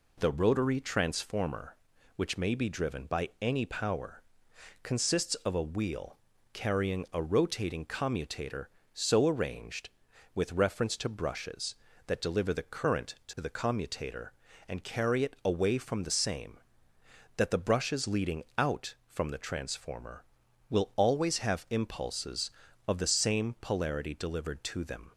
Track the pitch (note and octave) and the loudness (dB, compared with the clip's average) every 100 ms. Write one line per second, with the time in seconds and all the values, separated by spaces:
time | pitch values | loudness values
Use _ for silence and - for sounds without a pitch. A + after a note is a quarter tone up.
0 | _ - E2+ D2 G2+ C3+ C3 C3 - G#2+ | _ 0 0 6 4 6 2 0 0 0
1 | E2+ - - G#2+ F2 A1+ - - _ _ | 2 0 -4 -2 0 -2 -10 -18 _ _
2 | _ - F#2+ - F#2 B2 A#2 - D#2+ C2+ | _ -4 -2 0 0 0 -2 0 -2 -2
3 | C2+ E2+ F2 _ A2+ C#3 A#2 - G#2+ E2 | -2 -2 -2 _ 0 0 -2 -2 -2 -2
4 | A#1+ - _ - _ - - - - B2 | -4 -14 _ -20 _ -20 -20 -16 -4 0
5 | - E3+ - - - F2+ D#2 F2+ G#2 C#2 | 2 2 0 -2 0 0 0 0 -2 -2
6 | G1+ - _ _ _ - A2 G2 G2 F#2 | -8 -16 _ _ _ -4 0 2 2 0
7 | - F2 D#2+ G#2+ E3 - G2 D#2+ D#2 - | -2 -4 2 4 2 0 -2 -4 -6 -2
8 | C3+ A2 D2 - C#2 C#2 C2+ _ _ - | 0 0 -2 -6 -6 -6 -10 _ _ -6
9 | - A2 D3+ C#3+ D2+ A#1 A1+ - - _ | 4 6 6 4 -2 -4 -10 -12 -12 _
10 | _ - - - F2 F2 G2 - A2+ - | _ -20 -6 -2 0 4 2 2 -2 -2
11 | A#2+ G#2 D#2 - - - - - - - | -4 -2 -4 -4 -10 -8 -8 -8 -20 -20
12 | - F2 F2+ F2+ F#2 D#2+ - - D#3+ E2 | -4 -2 2 2 2 0 -2 -2 0 0
13 | - - - - D#2+ - A#2+ A#2 D#2 - | -2 -14 -14 -8 -8 -2 0 0 -2 -6
14 | C2+ A#1+ A#1 _ _ - - F#2 - A#2+ | -6 -8 -12 _ _ -20 -8 -8 -4 0
15 | A#2 B2+ C3+ - G2 F2 F#2+ B2+ - A2+ | 2 2 0 0 0 4 2 2 -2 -4
16 | E2+ - - D2+ G#1 - _ _ _ _ | 0 0 0 -2 -8 -16 _ _ _ _
17 | - - - - G#2+ F#2+ F#2+ A2+ - C#3 | -20 -20 -14 0 2 2 2 2 2 -2
18 | G#2+ G#2 F2 D#2+ - - C#3 G2 - - | 0 0 0 -4 -4 0 0 0 -6 -14
19 | _ - D#2 C#2 - D#2 C2+ - - B1 | _ -4 -2 -2 -4 -4 -4 -8 -8 -10
20 | A#1+ A#1+ _ _ _ _ _ G#2 G2 - | -10 -14 _ _ _ _ _ 2 2 4
21 | G#2+ C#3+ E3 D#3+ A2+ F2+ - A2+ A2 - | 4 6 0 0 0 0 0 -2 -2 -4
22 | B1 - C#2 B1 - - - - - F#2 | -6 -4 -6 -6 -6 -8 -20 -8 -2 0
23 | D#2 - A#2 A2 A2+ A#2+ - G2 D#2+ D2 | 2 4 4 4 0 -4 -2 0 0 -2
24 | D2 D2 E2+ E2 D#2 C#2+ - F#2 D2+ B1 | -4 -4 -2 -2 -4 -6 -6 -4 -4 -8
25 | B1+ | -10